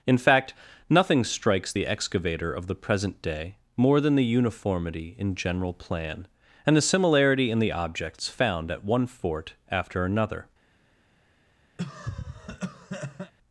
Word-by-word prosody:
In 130 0 +6
fact, 130 +1 +5 0.4
nothing 165 -5 +5
strikes - - 0
the - - -2
excavator 85 -1 -2
of 90 +1 -8
the 95 - -4
present 100 -1 -3
day 80 +5 -7 0.2
more 140 +4 +5
than 150 -1 +3
the 135 -2 +4
uniformity 90 -9 -2
in 100 -2 -3
general 90 -1 -3
plan 80 -3 -8 0.4
and 150 +1 +7
the - - +6
similarity 140 -7 +4
in 115 - 0
the 110 -3 +2
objects 85 -1 -5
found 80 0 -1
at 100 - -7
one 120 +4 +1
fort 120 -11 -7 0.2
after 90 - -2
another. 105 +3 -2
105 Hz, 130 wpm, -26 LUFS, 85-130 Hz, 0.4 s, and